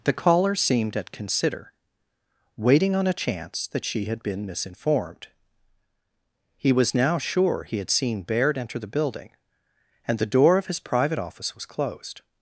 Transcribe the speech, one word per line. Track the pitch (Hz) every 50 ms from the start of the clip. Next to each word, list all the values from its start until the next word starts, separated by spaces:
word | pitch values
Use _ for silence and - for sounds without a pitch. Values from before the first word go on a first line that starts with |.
| _
The | - 135
caller | - - 180 170 175 190 196 202
seemed | - - - 135 120 110 107 104
at | 107 92 -
consider | - - 107 95 - - - 151 - - - - _ _ _ _ _ _ _ _ _ _ _ _ _ _ _ _ _
waiting | - 107 120 135 156 185 196 190
on | 190 190
a | 185 -
chance | - - - 98 85 82 - - - -
that | - - 131 -
she | - - 110 101
had | 104 113 113
been | - 107 95 98 104
misinformed. | 98 90 - - 95 87 _ - 151 151 123 90 82 80 _ - - _ _ _ _ _ _ _ _ _ _ _ _ _ _ _ _ _ _ _ _ _ _ _ _ _
He | _ - 139
was | 127 127 123 - -
now | 123 123 151 175
sure | 156 - - - 185 190 185 113 82 80
he | - 120
had | 101 95 -
seen | - - 135 120 113 101 87
Baird | - 110 117 131 147 143
enter | 139 123 - -
the | 120 110
building, | 101 - 143 156 139 104 82 - - _ _ _ _ _ _ _ _ _ _ _ _ _ _ _
and | - 117 107
the | 110
door | 104 123 127 139 165 180 190
of | 190
his | - 175 -
private | _ - 135 123 131 156 165 127
office | 90 82 - - - - -
was | - -
closed. | - - - 143 120 82 - - - - - _ _ _ _